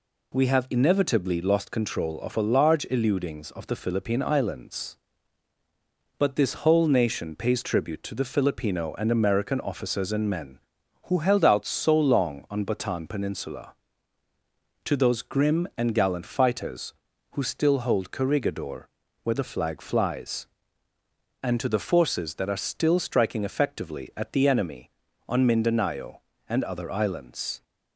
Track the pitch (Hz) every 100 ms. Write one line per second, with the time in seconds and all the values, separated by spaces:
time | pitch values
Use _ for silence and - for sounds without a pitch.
0 | _ _ _ 131 131 131 127 123 143 196
1 | 190 110 90 87 92 104 - - 107 -
2 | 82 78 - - 107 127 151 160 - 123
3 | 110 98 85 78 76 - - 117 92 92
4 | - 120 143 151 110 67 57 - - -
5 | _ _ _ _ _ _ _ _ _ _
6 | _ _ 143 131 135 - 160 165 160 131
7 | 120 - 82 76 120 123 - 107 85 78
8 | - 113 131 - 135 - 107 90 80 80
9 | 107 117 104 101 101 131 104 - 98 -
10 | 92 107 107 90 69 65 _ _ _ _
11 | - 180 160 202 156 104 - - - 156
12 | 147 117 85 71 - 104 101 104 - 87
13 | 80 101 98 98 - 67 - _ _ _
14 | _ _ _ _ _ _ _ _ - 139
15 | 123 123 - 139 147 165 175 - 120 110
16 | 95 87 90 - 127 117 78 64 - _
17 | _ _ _ - 131 - 147 139 123 101
18 | 92 - 131 147 101 80 71 65 - _
19 | _ _ - 117 131 101 82 80 - 117
20 | 92 71 62 - - _ _ _ _ _
21 | _ _ _ _ 123 120 123 104 - 175
22 | 165 - 80 - 95 101 - - 160 175
23 | - 131 113 113 101 - 143 - 80 73
24 | 65 - - 139 139 123 87 65 - _
25 | _ _ - 123 127 113 113 117 92 69
26 | 62 - _ _ _ 120 95 90 85 98
27 | 107 82 62 - - - _ _ _